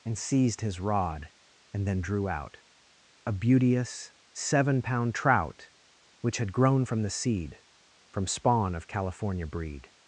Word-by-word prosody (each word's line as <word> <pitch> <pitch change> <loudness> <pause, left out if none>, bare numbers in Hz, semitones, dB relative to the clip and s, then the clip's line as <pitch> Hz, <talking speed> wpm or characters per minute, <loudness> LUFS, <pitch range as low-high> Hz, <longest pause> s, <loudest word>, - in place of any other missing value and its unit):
And 115 -1 -4
seized 125 0 +2
his 105 -5 -4
rod 90 -6 -2 0.4
and 100 -1 -3
then 95 -2 0
drew 100 +2 -2
out 75 -8 -6 0.7
A 115 - -2
beauteous 125 +3 +3 0.2
seven 140 -3 +3
pound 120 -1 -1
trout, - - +2 0.5
Which 120 -2 0
had 110 -6 -3
grown 130 +2 +5
from 115 -3 -1
the 100 - -2
seed 95 - -2 0.5
From 95 -2 -3
spawn 110 -4 +2
of 85 - -9
California 95 -3 -4
breed. 75 -4 -9
105 Hz, 145 wpm, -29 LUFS, 90-120 Hz, 0.7 s, grown